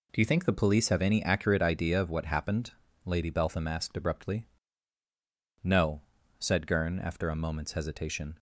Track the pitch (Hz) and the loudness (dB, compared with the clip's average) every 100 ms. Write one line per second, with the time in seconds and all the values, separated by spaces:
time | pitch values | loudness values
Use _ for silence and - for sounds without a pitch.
0 | _ - 107 160 - 101 104 104 - 90 | _ 0 2 2 0 2 4 4 4 2
1 | 95 107 82 98 - 98 85 82 82 90 | 2 2 2 0 2 2 2 0 2 2
2 | 87 80 78 78 - 104 123 - _ _ | 0 -2 -2 -4 -2 -4 -4 -16 _ _
3 | 90 87 82 82 80 - 80 80 - 90 | -2 -2 0 0 0 0 -2 -4 -6 -4
4 | 90 85 - 104 - _ _ _ _ _ | -4 -4 -4 -6 -6 _ _ _ _ _
5 | _ _ _ _ _ _ 92 92 80 73 | _ _ _ _ _ _ 2 4 4 -2
6 | _ _ _ _ - 90 76 82 80 90 | _ _ _ _ 0 0 2 0 0 -2
7 | 85 - 82 78 80 78 76 87 76 - | -6 -4 -4 -2 -2 -4 -6 -6 -6 -6
8 | 78 - 76 80 | -6 -6 -8 -10